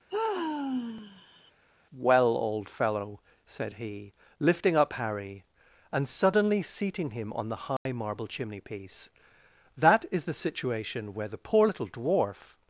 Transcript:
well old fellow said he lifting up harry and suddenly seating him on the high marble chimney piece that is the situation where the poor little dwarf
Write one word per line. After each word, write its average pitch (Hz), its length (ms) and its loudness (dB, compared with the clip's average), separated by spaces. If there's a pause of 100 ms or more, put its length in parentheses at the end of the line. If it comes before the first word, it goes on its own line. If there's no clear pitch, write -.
(2000)
well 127 320 6
old 107 400 0
fellow 104 500 -2 (280)
said 107 280 -8
he 104 380 -10 (280)
lifting 180 360 4
up 151 160 4
harry 101 540 -4 (440)
and 143 160 0
suddenly 208 560 2
seating 180 500 -4
him 110 200 -6
on 110 160 -4
the 110 160 -6
high 135 280 -4
marble 107 360 -6
chimney 107 320 -8
piece - 480 -12 (680)
that 165 380 6
is 175 140 -2
the 156 80 -4
situation 113 800 -4
where 107 140 -4
the 107 100 -8
poor 214 280 4
little 185 240 0
dwarf 117 680 -2 (140)